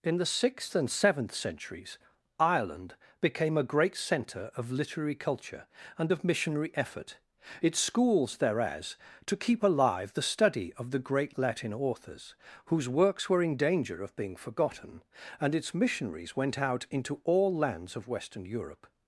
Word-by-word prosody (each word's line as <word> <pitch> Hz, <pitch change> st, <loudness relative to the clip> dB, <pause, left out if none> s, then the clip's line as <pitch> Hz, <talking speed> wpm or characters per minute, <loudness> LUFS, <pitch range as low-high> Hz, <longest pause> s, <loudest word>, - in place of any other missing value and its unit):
In 165 Hz, 0 st, +1 dB
the 180 Hz, -, 0 dB
sixth 245 Hz, -, 0 dB
and -, -, +2 dB
seventh -, -, +3 dB
centuries -, -, -7 dB, 0.4 s
Ireland 160 Hz, -, +2 dB, 0.2 s
became 155 Hz, 0 st, +1 dB
a 145 Hz, -5 st, +1 dB
great 155 Hz, +7 st, +3 dB
centre -, -, -2 dB
of 125 Hz, 0 st, -6 dB
literary 150 Hz, +2 st, -2 dB
culture -, -, -6 dB, 0.3 s
and 165 Hz, +2 st, -1 dB
of 185 Hz, -4 st, +1 dB
missionary 160 Hz, -3 st, 0 dB
effort. -, -, -5 dB, 0.4 s
Its 165 Hz, 0 st, +3 dB
schools 240 Hz, 0 st, +3 dB
thereas -, -, -1 dB, 0.3 s
to 200 Hz, -, 0 dB
keep 235 Hz, +3 st, +1 dB
alive 150 Hz, -11 st, +3 dB
the -, -, +1 dB
study -, -, +3 dB
of 120 Hz, 0 st, -9 dB
the 140 Hz, -, 0 dB
great 140 Hz, +2 st, -1 dB
Latin 130 Hz, -4 st, -1 dB
authors, 125 Hz, +1 st, -5 dB, 0.3 s
whose 160 Hz, -5 st, +1 dB
works 185 Hz, +10 st, +3 dB
were 180 Hz, -2 st, +5 dB
in 155 Hz, -5 st, 0 dB
danger 150 Hz, -, +1 dB
of 100 Hz, -, -10 dB
being 95 Hz, -3 st, -6 dB
forgotten, -, -, -3 dB, 0.4 s
and 145 Hz, 0 st, +2 dB
its 160 Hz, -, -1 dB
missionaries 130 Hz, -, -1 dB
went 135 Hz, 0 st, -1 dB
out 135 Hz, -3 st, -1 dB
into 140 Hz, +1 st, -4 dB
all 190 Hz, +3 st, +4 dB
lands 125 Hz, -, -2 dB
of -, -, -10 dB
Western -, -, -7 dB
Europe. 115 Hz, +4 st, -9 dB
150 Hz, 155 wpm, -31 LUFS, 130-175 Hz, 0.4 s, were